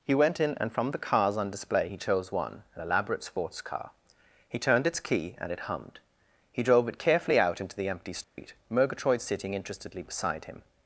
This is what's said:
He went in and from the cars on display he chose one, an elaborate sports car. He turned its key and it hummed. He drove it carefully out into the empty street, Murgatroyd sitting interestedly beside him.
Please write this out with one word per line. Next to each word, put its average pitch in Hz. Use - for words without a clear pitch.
He 139
went 151
in 151
and 110
from 123
the -
cars 104
on 101
display 95
he 95
chose 95
one, 78
an 82
elaborate 92
sports -
car. -
He 120
turned 131
its 170
key 87
and 85
it 87
hummed. -
He 123
drove 120
it -
carefully 160
out 90
into 92
the 98
empty 90
street, -
Murgatroyd 127
sitting 98
interestedly 92
beside 78
him. -